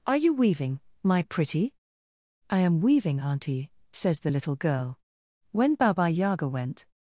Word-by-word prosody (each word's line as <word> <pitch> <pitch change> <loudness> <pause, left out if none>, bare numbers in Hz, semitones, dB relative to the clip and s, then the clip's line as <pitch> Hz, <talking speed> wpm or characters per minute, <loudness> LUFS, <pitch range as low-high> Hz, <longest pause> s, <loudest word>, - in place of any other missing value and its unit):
Are 265 +2 +4
you 325 +2 +4
weaving, 165 - +1 0.2
my 185 -2 +4
pretty?" 165 - -2 0.7
"I 195 -2 +2
am 175 -3 +3
weaving, 230 - +3
auntie," 140 0 -4 0.2
says 170 -6 +1
the 155 - -2
little 140 0 -1
girl. 130 -4 -3 0.5
When 255 +8 +3
Baba 200 - +3
Yaga 180 -1 0
went 130 -1 -6
170 Hz, 145 wpm, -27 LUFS, 140-210 Hz, 0.7 s, Are